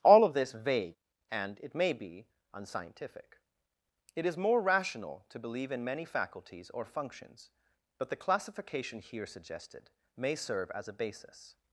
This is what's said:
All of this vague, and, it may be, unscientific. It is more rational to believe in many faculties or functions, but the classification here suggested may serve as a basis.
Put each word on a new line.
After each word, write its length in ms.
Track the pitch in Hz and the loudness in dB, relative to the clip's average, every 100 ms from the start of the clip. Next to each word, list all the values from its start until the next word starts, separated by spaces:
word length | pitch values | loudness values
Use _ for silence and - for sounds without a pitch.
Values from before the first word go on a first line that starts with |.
All 200 | - 214 | 12 12
of 100 | 208 | 10
this 180 | 139 131 | 4 -2
vague, 440 | 110 120 127 90 - _ _ _ | -2 0 0 0 -10 _ _ _
and, 280 | 110 98 101 | -4 -4 -8
it 140 | 139 | -10
may 180 | 156 180 | 0 0
be, 320 | 120 92 87 110 _ _ | 0 -8 -14 -20 _ _
unscientific. 840 | 98 101 101 87 - 139 - - - _ _ _ _ _ _ _ | -14 -8 -8 -10 -14 -14 -14 -20 -20 _ _ _ _ _ _ _
It 100 | - | -4
is 120 | 170 165 | -4 0
more 240 | 202 240 | 2 2
rational 640 | 190 190 185 113 87 82 _ | 4 2 0 -8 -10 -12 _
to 100 | 147 | -10
believe 320 | 117 120 131 | -8 -6 -4
in 120 | 127 | -4
many 220 | 120 151 | -4 -6
faculties 640 | 165 131 101 92 - 90 87 | -6 -4 -4 -8 -14 -16 -10
or 120 | - | -10
functions, 640 | - - 139 - - - - _ _ _ _ _ | -8 -8 -8 -12 -20 -20 -20 _ _ _ _ _
but 120 | - | -6
the 60 | |
classification 840 | - - 196 - 208 - 143 123 110 | -4 0 -2 -2 -12 -8 -8 -8 -12
here 280 | - 117 101 | -12 -10 -10
suggested 600 | 92 85 82 - - _ _ _ - | -12 -12 -12 -12 -20 _ _ _ -6
may 180 | 131 | -4
serve 360 | 151 - 101 90 | -4 -4 -4 -4
as 140 | 92 101 | -8 -10
a 60 | |
basis. 600 | 101 110 98 - - - _ _ | -6 -6 -6 -20 -20 -20 _ _